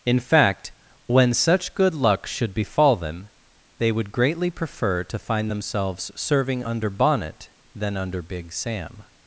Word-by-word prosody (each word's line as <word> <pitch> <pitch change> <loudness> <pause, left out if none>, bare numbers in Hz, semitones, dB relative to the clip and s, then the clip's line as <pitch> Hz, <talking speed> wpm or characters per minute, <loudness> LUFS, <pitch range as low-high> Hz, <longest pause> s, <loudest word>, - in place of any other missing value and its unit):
In 125 +1 +3
fact, 125 - +3 0.3
when 125 0 +5
such 180 +7 +3
good 190 -2 +3
luck 115 -10 +2
should 115 -7 -3
befall 130 +7 +3
them, 85 +2 -9 0.5
they 115 -1 +2
would 110 -2 -3
greatly 160 +10 +1
prefer 115 - -3
to 105 +5 -7
find 110 -1 -2
themselves 100 -3 -4
serving 135 -4 0
under 115 -2 -3
Bonnet 100 - -1 0.3
than 100 -1 -4
under 95 -1 -5
Big 85 0 -10
Sam. 100 -5 -6
115 Hz, 150 wpm, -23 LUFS, 95-130 Hz, 0.5 s, when